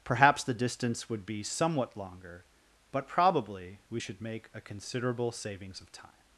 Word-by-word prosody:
Perhaps 140 +3 +7
the 130 - -1
distance 125 0 -2
would 110 -5 -5
be 105 0 -6
somewhat 160 +7 0
longer, 90 -3 -13 0.5
but 135 0 -3
probably 100 - +2
we 115 +1 -5
should 115 - -9
make 110 0 -9
a 110 - -11
considerable 120 +4 -3
savings 100 -5 -9
of - - -24
time. - - -19
115 Hz, 160 wpm, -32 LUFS, 100-125 Hz, 0.5 s, Perhaps